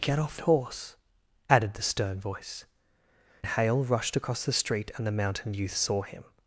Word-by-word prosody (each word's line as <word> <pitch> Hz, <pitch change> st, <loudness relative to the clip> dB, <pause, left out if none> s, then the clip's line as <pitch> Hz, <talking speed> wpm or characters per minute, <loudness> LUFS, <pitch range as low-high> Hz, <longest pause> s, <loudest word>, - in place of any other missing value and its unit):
"Get 140 Hz, -1 st, +1 dB
off 155 Hz, 0 st, -2 dB
horse," 155 Hz, -7 st, +1 dB, 0.5 s
added 110 Hz, -6 st, +6 dB
the 110 Hz, -, -11 dB
stern 95 Hz, -1 st, 0 dB
voice. 100 Hz, -1 st, -8 dB, 0.8 s
Hale 115 Hz, +4 st, +2 dB
rushed 120 Hz, +1 st, 0 dB
across 125 Hz, -2 st, -2 dB
the 140 Hz, -, -1 dB
street 105 Hz, -3 st, +1 dB
and 115 Hz, -4 st, -5 dB
the 105 Hz, -, -1 dB
mountain 105 Hz, +1 st, -2 dB
youth 100 Hz, -1 st, -4 dB
saw 100 Hz, 0 st, +2 dB
him. 95 Hz, -, -13 dB
115 Hz, 165 wpm, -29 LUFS, 100-130 Hz, 0.8 s, added